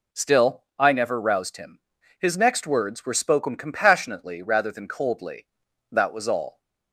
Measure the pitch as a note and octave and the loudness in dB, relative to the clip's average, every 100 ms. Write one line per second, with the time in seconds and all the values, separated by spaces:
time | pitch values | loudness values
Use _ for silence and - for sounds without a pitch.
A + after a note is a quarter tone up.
0 | _ - - C#3 A#2+ - _ - C#3+ C3 | _ -10 2 4 4 0 _ 4 4 4
1 | A#2+ B2 G#2+ G2 F#2 - E2+ _ _ _ | -2 -2 0 0 -4 -14 -18 _ _ _
2 | _ _ F3+ F3 A#3 B3 D#3+ C3+ G2+ A#2 | _ _ -4 2 2 0 -2 0 0 -6
3 | - A#2 - D3 C#3+ A2+ D3+ - G3+ F3+ | -6 -4 2 0 0 -8 -10 2 4 4
4 | - F#2+ F2+ F2 F#2 A2 G#2+ G2+ G2+ - | 0 -12 -10 -10 0 0 0 -10 -14 -6
5 | C3+ A2 F2 C#2+ _ _ _ _ _ A2+ | -4 -4 -8 -12 _ _ _ _ _ -2
6 | G2 A2 G#2+ F#2 C2+ _ _ _ _ | -2 -4 -4 -4 -6 _ _ _ _